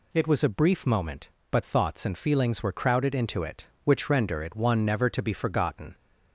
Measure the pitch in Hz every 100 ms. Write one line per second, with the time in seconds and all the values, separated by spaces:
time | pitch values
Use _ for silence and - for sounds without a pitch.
0 | _ 160 156 151 139 101 160 190 131 107
1 | 82 71 - _ _ - - 131 87 -
2 | 110 90 151 143 123 113 104 - 135 123
3 | 135 135 117 101 80 - - _ - 139
4 | - 139 98 80 80 110 117 113 107 107
5 | 123 - 110 95 113 90 85 - 76 -
6 | _ _ _